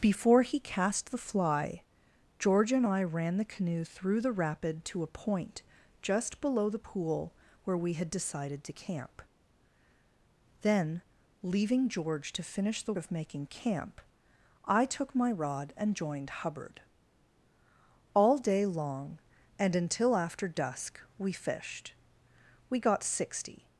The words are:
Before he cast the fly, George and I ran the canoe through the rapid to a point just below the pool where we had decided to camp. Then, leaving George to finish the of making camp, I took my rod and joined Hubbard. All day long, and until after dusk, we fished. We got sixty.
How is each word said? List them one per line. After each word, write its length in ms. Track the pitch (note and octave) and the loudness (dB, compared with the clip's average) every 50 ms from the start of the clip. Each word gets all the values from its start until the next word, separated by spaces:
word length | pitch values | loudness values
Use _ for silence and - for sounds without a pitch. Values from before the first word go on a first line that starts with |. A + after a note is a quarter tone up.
Before 400 | - G#3+ G3 - - A#3 A#3+ B3+ | 6 4 4 4 6 8 8 8
he 180 | B3 - - C#4 | 8 4 -2 -4
cast 520 | - - - G3 F3+ G3+ G3+ - - - | -4 -4 -2 0 0 2 0 -2 -4 -6
the 60 | - | -10
fly, 680 | A#3+ - - - G3+ F3+ D#3+ D3 D3 D3+ - - E3+ _ _ _ _ _ _ _ _ _ _ _ _ | -8 -8 -2 0 2 2 2 2 0 0 -4 -8 -12 _ _ _ _ _ _ _ _ _ _ _ _
George 320 | - G#3 F#3+ G3+ G#3+ G#3+ | 2 4 6 6 4 4
and 160 | C4 C4 B3 | 2 2 2
I 160 | G#3 F#3+ F#3+ F#3+ | 2 2 0 0
ran 340 | E3+ D#3 E3+ E3 E3 F3+ | 0 0 -2 -2 0 0
the 80 | G3+ G#3+ | -2 -2
canoe 380 | - - - F#3 E3+ E3+ E3 E3 | -4 -2 -2 -2 0 0 -2 -4
through 380 | - - - F#3 F#3+ G3+ A#3 | -6 -10 -6 -2 0 0 2
the 100 | A3+ C4 | 0 0
rapid 520 | A3+ F#3+ E3+ D#3 D#3 - - D#3+ D#3+ D#3+ - | 0 0 0 -2 -2 -2 -4 -4 -4 -4 -8
to 180 | - - F3+ E3 | -6 -4 -4 -6
a 40 | |
point 540 | - - - - G#3+ G3+ F3+ - - - - - - - - - _ _ _ | -6 -8 -6 -2 -2 -2 -2 -2 -6 -12 -16 -18 -18 -20 -20 -20 _ _ _
just 400 | - - F#3+ A3+ A#3+ - - - | -2 0 0 0 0 -4 -8 -4
below 300 | - C#4+ C4 A3+ G#3 G#3 | -2 0 2 2 0 0
the 160 | G#3 A3 - | -2 -4 -10
pool 500 | - - G3+ E3+ D#3+ D#3 D3+ D#3 E3+ _ - - - - _ _ | -6 -4 -2 -2 0 -2 -2 -4 -8 _ -20 -20 -20 -20 _ _
where 120 | F#3+ F#3 | -2 -2
we 180 | F3 E3+ F3 E3+ | 0 0 -2 -2
had 140 | D3+ F3 D#3+ | -2 -4 -4
decided 540 | - - - - - D3 C#3+ C#3 C#3+ C#3+ | -4 -6 -6 -6 -6 -6 -6 -6 -8 -8
to 100 | - - | -10 -12
camp. 480 | D3 - - - F3+ D3+ B2+ - _ - - _ _ _ _ _ _ _ _ _ _ _ _ _ _ _ _ _ _ _ _ _ _ _ _ _ _ _ | -14 -10 -8 -8 -6 -6 -8 -10 _ -20 -20 _ _ _ _ _ _ _ _ _ _ _ _ _ _ _ _ _ _ _ _ _ _ _ _ _ _ _
Then, 400 | - G#3 G#3+ G3 E3 D#3 E3 F3 _ _ _ _ _ _ _ _ | 2 4 4 4 2 0 -4 -6 _ _ _ _ _ _ _ _
leaving 460 | - F3+ F3+ G3+ G#3+ G#3 B3+ B3+ C4 A#3 | -4 0 0 2 2 2 2 2 2 2
George 420 | - F#3 D#3 D#3+ D#3 D3 D3+ - | 0 -2 -2 -2 -4 -4 -6 -8
to 100 | - - | -10 -10
finish 380 | E3 - - - G3 G#3+ A3 - | -10 -6 -4 -2 -2 -2 -2 -4
the 120 | - - G#3 | -4 -4 -4
of 160 | F3+ D#3+ - F3+ | -4 -4 -4 -6
making 340 | E3 D#3 - - C#3+ C#3+ | -6 -6 -6 -6 -8 -8
camp, 540 | - - - - A#3+ G3 D3+ - F#3+ - - - _ _ _ _ _ _ _ _ _ _ _ - | -8 -12 -4 -2 -2 -2 -2 -4 -8 -12 -20 -20 _ _ _ _ _ _ _ _ _ _ _ 0
I 200 | - G3 A3 C4 | 2 4 4 4
took 300 | C4+ - - C#4 - - | 2 0 -4 -4 -2 0
my 160 | B3+ B3 B3 | 2 2 2
rod 420 | A3+ E3+ D#3 C#3+ C#3+ C3+ C#3+ D3 - | 2 0 0 -2 -2 -4 -6 -8 -6
and 180 | - G#3 G#3+ G3+ | -2 0 0 0
joined 460 | - E3+ D3+ D3 C#3+ C#3 C3+ - - | 0 -2 -4 -4 -4 -6 -8 -10 -6
Hubbard. 400 | - E3+ D3+ C#3 B2 - - - - _ _ _ _ _ _ _ _ _ _ _ _ _ _ _ _ _ _ _ _ _ _ _ _ _ _ | -6 -6 -6 -6 -12 -12 -14 -20 -20 _ _ _ _ _ _ _ _ _ _ _ _ _ _ _ _ _ _ _ _ _ _ _ _ _ _
All 260 | G#3 G3+ A3+ C#4+ C#4+ | 6 8 8 6 4
day 260 | A#3+ A3 G3 G3 G#3 | 2 2 2 2 2
long, 540 | G3+ F3 D#3+ D3+ C#3+ C3+ C3+ C#3+ D3+ D#3+ - _ _ _ _ _ _ _ | 0 0 -2 -4 -4 -4 -6 -8 -10 -12 -14 _ _ _ _ _ _ _
and 200 | - G3+ F#3+ F3 | 0 0 2 4
until 400 | F3+ F3 E3 - - A3+ B3 A#3+ | 2 2 0 0 2 4 4 4
after 320 | F#3 E3+ E3 - - G#3 F3+ | 4 2 -2 -4 -4 -6 -4
dusk, 500 | D#3+ - C#3+ B2+ B2+ - - - - - - - _ | -2 -2 -2 -2 -4 -8 -10 -12 -12 -16 -20 -20 _
we 140 | - G3 G3 | -4 -4 -4
fished. 600 | F3 - - D#3 - - - - - - - - - - _ _ _ _ _ _ _ - - - - - _ _ | -4 -2 -2 -4 -4 -4 -6 -12 -12 -12 -14 -16 -18 -18 _ _ _ _ _ _ _ -20 -20 -20 -20 -20 _ _
We 120 | B3+ A#3+ | -2 2
got 240 | - A#3 G3+ - - | 4 4 4 4 0
sixty. 640 | - - - F3 - - - - - - - _ _ _ | -4 -2 -2 -4 -4 -4 -10 -10 -10 -14 -16 _ _ _